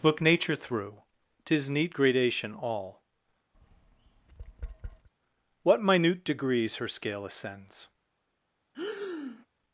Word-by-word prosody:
Look 155 -1 +5
Nature 160 0 +5
through, 105 -6 -7 0.4
'tis 150 -4 +2
neat 155 +5 0
gradation 125 -6 +2
all. 105 -6 -7 2.6
what - - +5
minute 180 -2 +4
degrees 130 -6 0
her 120 - -5
scale 100 -1 -4
ascends! 100 +1 -7
130 Hz, 80 wpm, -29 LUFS, 110-160 Hz, 2.6 s, Look